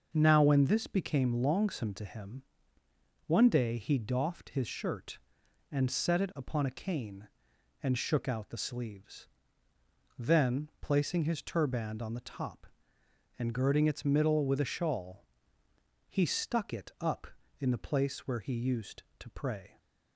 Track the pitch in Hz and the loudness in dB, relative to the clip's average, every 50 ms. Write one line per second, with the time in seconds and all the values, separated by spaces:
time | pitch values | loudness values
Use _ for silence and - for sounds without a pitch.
0 | _ _ - 156 151 156 156 151 151 147 147 143 139 131 202 220 - - - 196 | _ _ 2 4 6 8 8 8 8 8 8 6 6 4 4 0 0 -2 -2 -2
1 | - - - 139 127 123 120 120 123 139 165 202 214 202 - - 117 104 98 - | -2 0 0 2 2 2 0 0 0 0 2 0 0 -2 -2 -2 -4 -4 -4 -6
2 | 107 - - 113 98 98 117 135 - _ _ _ _ _ _ _ _ _ _ _ | -10 -10 -8 -10 -10 -10 -12 -14 -14 _ _ _ _ _ _ _ _ _ _ _
3 | _ _ _ _ _ - 156 196 247 240 - 143 123 117 117 117 - - 147 123 | _ _ _ _ _ 2 4 6 6 6 6 4 2 2 -2 -4 0 0 0 0
4 | 107 107 123 123 139 165 175 - - - - 139 123 - - - - 185 123 92 | 0 -2 -2 0 0 -2 -4 -8 -18 -6 -4 -4 -4 -4 -6 -6 -4 -4 -4 -4
5 | _ - - - _ _ _ _ _ _ _ _ _ _ 147 139 131 127 - - | _ -14 -18 -18 _ _ _ _ _ _ _ _ _ _ -2 -2 0 0 -2 -2
6 | - - 175 175 196 190 - 147 127 - - 151 143 131 - - - 190 185 143 | 0 0 0 0 0 -2 -6 -10 -8 -4 -2 -2 -2 -2 -4 -6 -6 -4 -4 -4
7 | 117 104 98 98 110 - _ _ _ _ _ _ _ _ _ _ - 135 127 120 | -4 -6 -10 -12 -16 -18 _ _ _ _ _ _ _ _ _ _ -2 -2 -2 -2
8 | - - 160 135 - 139 120 110 104 _ - - - - 123 120 123 110 104 98 | 0 0 0 0 0 -2 -4 -4 -6 _ -8 -8 -8 -6 -6 -6 -6 -8 -10 -14
9 | 95 _ - - - _ _ _ _ _ _ _ _ _ _ _ _ _ _ _ | -18 _ -20 -20 -20 _ _ _ _ _ _ _ _ _ _ _ _ _ _ _
10 | _ _ _ - 117 120 165 160 135 123 120 139 151 - _ _ - - 147 147 | _ _ _ -8 2 4 4 4 4 4 0 -2 -4 -8 _ _ -2 2 2 2
11 | 147 - - 175 151 156 165 - - - - 170 156 135 123 120 110 107 110 110 | 2 0 -2 0 0 0 -2 -4 -6 -4 -2 0 0 0 0 -2 -2 -4 -4 -6
12 | 117 110 117 120 _ - - - 160 117 71 _ - - _ _ _ _ _ _ | -6 -6 -6 -8 _ -12 -8 -8 -8 -8 -8 _ -20 -20 _ _ _ _ _ _
13 | _ _ _ _ _ _ _ - 120 117 113 131 131 135 143 151 151 156 147 - | _ _ _ _ _ _ _ -4 -4 -4 -2 0 2 2 4 4 4 2 0 0
14 | - 147 139 151 151 156 156 156 143 135 139 131 143 - - - 180 160 131 98 | 0 2 2 4 4 4 2 2 2 0 0 0 0 -4 -2 -2 -2 -2 -2 -2
15 | 90 92 95 - _ _ _ _ _ _ _ _ _ _ _ _ _ _ _ _ | -4 -8 -14 -16 _ _ _ _ _ _ _ _ _ _ _ _ _ _ _ _
16 | _ _ - - 180 - - - - _ - 233 202 - - 101 - - _ _ | _ _ 0 0 0 0 0 -6 -4 _ -2 -2 -2 -2 -8 -8 -8 -12 _ _
17 | 165 165 120 - - - - - _ _ _ _ 139 127 123 113 - - 151 135 | -2 -2 -2 -4 -8 -18 -18 -20 _ _ _ _ -2 -2 -2 -2 -2 -2 0 0
18 | 139 139 - - - - 123 113 - - 127 117 120 131 127 117 104 - - - | 0 0 -4 -8 -6 -4 -4 -4 -4 -4 -4 -2 0 -2 -2 -2 -4 -8 -16 -18
19 | _ _ _ _ - 113 _ - - 131 113 98 92 - - _ _ _ _ _ | _ _ _ _ -18 -16 _ -8 -6 -6 -6 -6 -12 -18 -20 _ _ _ _ _
20 | _ _ _ | _ _ _